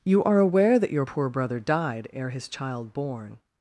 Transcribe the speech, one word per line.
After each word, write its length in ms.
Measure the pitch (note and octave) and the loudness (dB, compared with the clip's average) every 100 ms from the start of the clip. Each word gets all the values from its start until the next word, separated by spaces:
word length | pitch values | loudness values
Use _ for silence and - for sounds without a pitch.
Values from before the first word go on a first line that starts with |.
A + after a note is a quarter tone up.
You 200 | F#3+ G3 | 4 2
are 160 | - G3+ | 4 4
aware 400 | G3 F#3 G#3 B3 | 4 4 6 4
that 120 | G3 | 2
your 140 | D3 | 0
poor 260 | C3+ - C3+ | -2 -2 -2
brother 300 | C3 B2 A#2+ | -2 -4 -4
died 480 | A2 D#3 D#3+ A2+ A2 | -2 -2 -2 -6 -10
ere 160 | C3 C3 | -8 -8
his 180 | B2+ - | -8 -12
child 460 | - C3+ B2 A#2 | -10 -8 -8 -8
born. 460 | C#3+ C#3+ A#2+ G#2 A#2 _ _ | -6 -6 -6 -12 -16 _ _